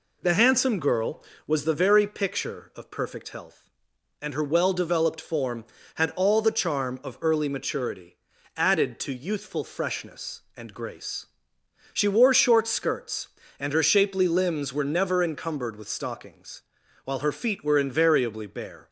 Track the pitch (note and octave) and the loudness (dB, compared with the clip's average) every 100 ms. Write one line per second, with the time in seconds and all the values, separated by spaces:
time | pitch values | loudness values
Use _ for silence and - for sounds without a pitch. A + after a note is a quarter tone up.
0 | _ _ F3 F3 A#3+ B3+ C4 G3+ C#3 A#2 | _ _ 0 4 4 4 2 2 2 2
1 | A2+ E3 - - - D3+ D#3+ D3 F#3+ G#3 | 0 -6 -18 -20 -2 0 0 2 4 6
2 | G#3 - G3 - C3 F#2 - - A2 - | 4 -2 -2 -2 -6 -8 -14 -16 -10 -6
3 | B2 A#2+ - A2+ E2 _ _ _ _ _ | -6 -6 -10 -14 -14 _ _ _ _ _
4 | _ _ D3 C3+ C#3+ E3 F#3 F3 E3 E3+ | _ _ -6 -4 0 2 2 0 0 2
5 | E3 D#3 - D#3+ B2+ A#2 A2 - - - | 2 -2 -4 -2 -2 -4 -10 -20 -18 -2
6 | D#3+ - G3 G#3+ G#3+ - F3 C#3+ B2+ B2+ | -2 2 2 4 2 0 -2 0 -2 -4
7 | C3+ A#2 D#3+ D#3 D3 C#3 - C#3 A#2+ F#2+ | -8 -2 0 2 0 -2 -4 -4 -4 -6
8 | F2 _ _ _ _ - F3 F#3 C3 A#2+ | -14 _ _ _ _ -2 2 2 2 -2
9 | - B2 D3 G#3 - E3 C#3 - C#3 - | -8 -6 -4 -6 -4 -6 -6 -4 -4 -4
10 | G2+ - - - _ - A#2 G2+ A2+ E2 | -10 -12 -12 -14 _ -14 -14 -10 -10 -10
11 | - - - _ _ _ _ _ _ - | -10 -10 -12 _ _ _ _ _ _ -2
12 | G#3 G3+ B3+ - - A3+ A3 - E3+ A2+ | 2 6 6 6 4 4 2 -4 -2 -4
13 | - - - _ - _ C#3+ D3 D3 G3+ | -6 -10 -10 _ -20 _ -2 0 2 2
14 | G3 F#3+ F3+ E3+ F#3 D#3 C#3 C3+ C#3 E3 | 2 2 2 2 0 -2 -4 -2 -2 0
15 | F#3 F3+ E3+ D3 E3+ D3+ A#2+ G#2+ G#2 - | 0 0 0 -2 -6 -4 -6 -8 -10 -6
16 | C3 A#2 G2+ E2+ - - _ _ _ _ | -6 -6 -12 -20 -20 -20 _ _ _ _
17 | - C3+ D3 C#3+ A#3 G3 D3 D3 C3+ B2 | -6 -2 -2 -2 -4 -2 2 2 2 2
18 | E3 D3 A#2+ G#2+ G#2 A#2+ G#2 E2 - | 4 4 2 -4 -8 -8 -10 -12 -20